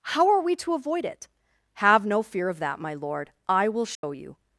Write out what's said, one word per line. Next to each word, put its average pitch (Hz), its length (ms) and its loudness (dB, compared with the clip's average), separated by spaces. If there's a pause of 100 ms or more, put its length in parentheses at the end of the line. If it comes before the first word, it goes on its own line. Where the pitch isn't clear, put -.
"How 339 280 2
are 403 120 4
we 339 160 0
to - 160 -4
avoid 302 320 -4
it? - 220 -10 (480)
Have 208 300 6
no 214 180 0
fear 185 260 -4
of 170 100 -6
that, 151 200 -4
my 156 140 -8
lord; 147 380 -8 (160)
I 190 220 2
will 226 160 -4
show 151 260 -8
you." 139 280 -12 (200)